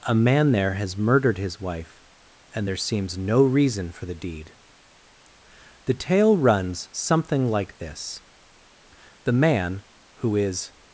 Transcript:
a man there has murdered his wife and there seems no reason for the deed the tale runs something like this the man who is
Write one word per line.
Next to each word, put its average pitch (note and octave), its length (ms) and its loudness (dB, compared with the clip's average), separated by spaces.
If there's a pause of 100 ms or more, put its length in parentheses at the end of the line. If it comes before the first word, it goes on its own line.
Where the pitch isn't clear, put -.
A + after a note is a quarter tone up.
a A#2 80 2
man C3+ 360 4
there G2 220 2
has G2 240 -6
murdered A#2 400 2
his F#2+ 240 -8
wife E2+ 400 -10 (540)
and G#2 140 -4
there F#2+ 100 -4
seems F#2+ 400 -4
no G#2 260 2
reason B2+ 480 0
for - 140 -14
the F2 100 -10
deed D#2+ 380 -12 (1300)
the B2+ 80 0
tale G3+ 440 2
runs G2 540 0
something D3+ 580 0
like G#2 300 -4
this - 420 -14 (1040)
the B2 80 2
man G#2 500 2 (340)
who A2 180 -2
is G2 380 -2 (200)